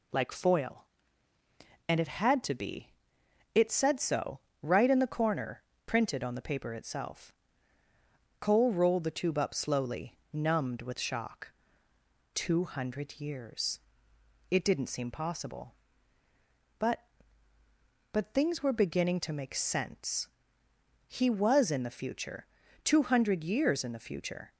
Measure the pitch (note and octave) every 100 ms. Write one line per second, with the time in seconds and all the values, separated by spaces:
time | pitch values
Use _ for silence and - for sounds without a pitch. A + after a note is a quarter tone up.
0 | _ C3+ B2+ - F3+ F3 B2+ - _ _
1 | _ _ _ _ _ _ - - - E3
2 | D#3+ - A3 C#4 - B2 G2 F#2 - _
3 | _ _ _ _ _ A3 G#3+ - C4+ C#4
4 | - C3 - C3 _ _ D3 F#3 B3+ C4
5 | B3+ - A3+ E3 A#2 - _ _ - A#3
6 | A3 C3 B2 B2 - C#3 B2 A2+ - C#3+
7 | - - - _ _ _ _ _ _ _
8 | _ _ _ _ - G#3+ B3 F3+ F3+ F3+
9 | D#3+ - F3 D3 C#3 - - C#3+ B2+ A#2
10 | B2 _ _ D3+ D3+ E3 C3 A#2+ A#2+ B2
11 | - A#2+ A2+ - - _ _ _ _ _
12 | _ _ _ - - E3+ F3+ C#3+ B2+ C3+
13 | D3 - D3 C#3 A2+ - - - _ _
14 | _ _ _ _ _ F#3 G3+ D#3 B2 -
15 | A#2+ - D#3+ E3+ B2+ B2+ B2 _ _ _
16 | _ _ _ _ _ _ _ _ A3+ -
17 | _ _ - _ _ _ _ _ _ _
18 | _ G#3+ G#3 - D#4+ E4+ C#4+ A#3 F#3+ F3+
19 | F3 F3+ - D3 C3+ - - D#3 B2 -
20 | - - - _ _ _ _ _ _ _
21 | _ - B3+ G#3 G#3 C#4+ G3 C#3 A#2+ -
22 | C3 - - - - _ _ - - D4+
23 | C4+ B3 G#3 F#3 D#3 A3+ D4+ C3+ A#2+ A#2
24 | - C#2+ - - -